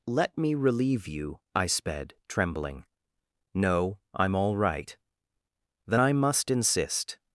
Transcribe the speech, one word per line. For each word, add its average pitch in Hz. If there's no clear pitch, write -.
"Let 139
me 151
relieve 131
you," 76
I 92
sped, 76
trembling. 78
"No, 92
I'm 95
all 101
right." 85
"Then 113
I 131
must 143
insist." -